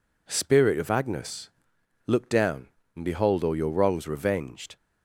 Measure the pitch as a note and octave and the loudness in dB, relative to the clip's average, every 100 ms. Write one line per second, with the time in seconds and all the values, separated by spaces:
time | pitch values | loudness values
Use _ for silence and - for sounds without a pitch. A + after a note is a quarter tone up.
0 | _ _ - - - C#3 B2 D#2 E2 A2+ | _ _ -8 -8 2 4 4 2 0 -2
1 | C3+ D#2+ - - - _ _ _ _ _ | -2 -8 -8 -14 -16 _ _ _ _ _
2 | - A#2+ - A#2 G#2 C#2 B1 _ _ E2+ | -2 -2 2 2 2 -2 -14 _ _ -8
3 | E2+ E2 G#2+ F#2+ E2 D#2+ D#2 D#2+ G2 F2 | -6 0 2 2 0 0 -2 2 2 0
4 | D2+ D2 G2 G2 C2+ A#1+ - - _ _ | -6 -4 -2 -2 -6 -14 -18 -20 _ _